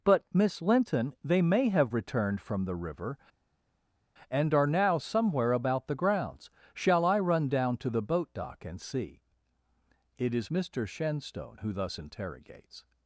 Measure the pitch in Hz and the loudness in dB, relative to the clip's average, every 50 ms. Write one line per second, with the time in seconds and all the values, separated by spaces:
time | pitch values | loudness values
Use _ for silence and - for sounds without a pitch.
0 | _ 196 196 165 _ _ - 175 214 202 - - 165 180 226 262 240 - - 123 | _ 6 4 4 _ _ 2 2 2 2 0 -2 0 2 2 2 2 2 0 0
1 | 113 143 - _ - 139 175 185 180 165 185 240 277 233 190 175 139 117 110 117 | 0 -2 -4 _ -2 2 2 4 4 4 4 2 2 2 4 4 2 4 2 -2
2 | 104 - - 120 104 101 101 95 - - 107 98 95 90 90 87 85 82 - - | -2 0 0 0 2 2 0 -2 -4 -4 -2 -2 -2 -2 -2 -4 -6 -8 -8 -6
3 | 87 113 143 _ _ _ _ _ _ _ _ _ _ _ _ _ _ _ _ _ | -8 -8 -8 _ _ _ _ _ _ _ _ _ _ _ _ _ _ _ _ _
4 | _ _ _ - - _ 123 139 156 156 151 147 143 143 151 185 202 196 175 147 | _ _ _ -20 -12 _ -2 0 0 2 4 4 4 4 2 2 2 2 2 0
5 | - - - 220 226 214 156 131 117 120 123 123 120 131 131 131 _ - 147 131 | -2 -2 0 0 2 2 2 2 2 2 2 0 0 0 -2 -2 _ -6 -4 -2
6 | 170 196 208 190 135 85 69 - - - _ _ - - _ - - 190 180 170 | 0 0 0 0 -2 -6 -8 -14 -20 -20 _ _ -20 -20 _ -2 2 2 4 4
7 | 170 175 196 214 190 175 170 165 151 131 139 131 127 127 123 - - 131 110 117 | 4 2 2 2 2 2 2 2 2 2 0 2 2 0 -2 -2 -4 -2 -2 -2
8 | 104 101 160 180 170 _ _ - 85 - - _ - 82 85 90 - - - 131 | 0 0 -2 -2 -2 _ _ -10 -10 -10 -12 _ -12 -10 -10 -10 -10 -6 -6 -6
9 | 104 73 - _ _ _ _ _ _ _ _ _ _ _ _ _ _ _ _ _ | -6 -6 -10 _ _ _ _ _ _ _ _ _ _ _ _ _ _ _ _ _
10 | _ _ _ - 123 123 117 120 107 - 160 185 180 - - 139 113 98 - - | _ _ _ -4 -2 0 0 -2 -2 -2 -2 -2 -2 -4 -4 -4 -4 -4 -4 -4
11 | 160 156 151 147 - - - 87 69 58 - - 101 107 98 98 95 90 - - | -4 -4 -4 -4 -6 -8 -10 -10 -10 -10 -12 -6 -6 -4 -2 -2 -4 -4 -6 -10
12 | 80 73 - - 98 92 67 64 - - 62 - _ _ - - _ _ _ _ | -12 -12 -10 -8 -8 -8 -8 -10 -16 -20 -20 -20 _ _ -20 -20 _ _ _ _
13 | _ | _